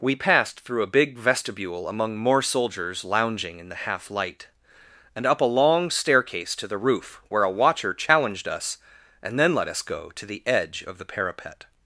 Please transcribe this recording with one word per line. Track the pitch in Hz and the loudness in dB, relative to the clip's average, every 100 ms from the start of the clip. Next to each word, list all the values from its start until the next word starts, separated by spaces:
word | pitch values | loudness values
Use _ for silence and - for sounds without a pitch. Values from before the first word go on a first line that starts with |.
We | 127 | 0
passed | 135 196 165 113 - | 0 4 4 4 -6
through | - 120 | -4 -2
a | 101 135 | 4 4
big | 143 | 2
vestibule | 120 117 127 - 101 95 87 87 | 2 2 2 -2 -8 -8 -6 -6
among | 107 110 107 | -2 -2 0
more | 120 135 | 4 4
soldiers | 131 131 120 95 87 92 | 4 0 -2 -4 -8 -8
lounging | 92 107 113 107 90 85 | -2 0 0 -2 -8 -10
in | 90 | -14
the | 85 | -10
half | - 95 - | -6 -6 -4
light, | 101 92 - - _ _ - - - _ | -4 -4 -6 -20 _ _ -20 -20 -20 _
and | - 127 | -4 0
up | 151 | 2
a | 127 | 2
long | 123 147 165 175 | 4 4 4 0
staircase | - - 131 - 87 87 | -2 4 4 2 -8 -8
to | - 101 | -8 -6
the | 104 | -2
roof | 123 113 - - _ | 0 0 -2 -20 _
where | 104 | 2
a | 98 | 2
watcher | 95 139 160 104 | 4 2 2 -4
challenged | 90 - 156 123 95 - | -4 2 4 4 -4 -6
us | 82 - - _ - _ _ | -6 -6 -8 _ -20 _ _
and | - 123 | -6 2
then | 165 | 4
let | 139 85 | 4 0
us | 78 | -6
go | - 78 80 | -6 -8 -8
to | - | -14
the | 104 104 - | -12 -6 0
edge | 120 80 - - | 0 0 -8 -12
of | 92 | -14
the | |
parapet. | 95 - 92 - 80 - - _ | -10 -4 -4 -6 -16 -18 -20 _